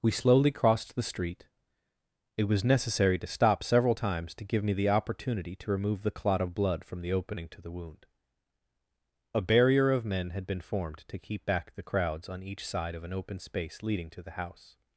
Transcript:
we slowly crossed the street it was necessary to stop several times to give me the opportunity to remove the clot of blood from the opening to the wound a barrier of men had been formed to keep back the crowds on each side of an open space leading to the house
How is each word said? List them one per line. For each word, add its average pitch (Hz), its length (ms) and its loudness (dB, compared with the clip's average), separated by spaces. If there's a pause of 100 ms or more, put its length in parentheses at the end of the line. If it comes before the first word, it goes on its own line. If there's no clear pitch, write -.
we 113 80 4
slowly 135 380 6
crossed - 460 2
the 120 80 -2
street - 440 -6 (880)
it 110 100 2
was 101 180 2
necessary 107 560 4
to - 80 -8
stop - 360 4
several 120 300 4
times 90 440 -2
to 104 100 -12
give 104 180 0
me 104 80 0
the 98 160 0
opportunity 101 720 -2
to - 140 -6
remove 101 320 0
the 107 80 0
clot 95 300 0
of 90 140 -4
blood 92 300 0
from 90 160 -10
the 87 100 -4
opening 90 380 -4
to - 120 -18
the 85 100 -10
wound 85 340 -12 (1300)
a 123 60 2
barrier 131 500 4
of 127 140 0
men 92 260 -2
had 92 160 -6
been 92 140 -4
formed 85 380 -4 (100)
to 92 100 -10
keep - 280 -8
back 90 280 -2
the 95 80 -12
crowds 85 480 -2
on 92 140 -8
each 98 200 -10
side 85 300 -6
of 82 100 -10
an 87 100 -8
open 95 260 -6
space - 420 -8
leading 98 300 -4
to 90 100 -14
the 92 160 -12
house - 400 -12 (180)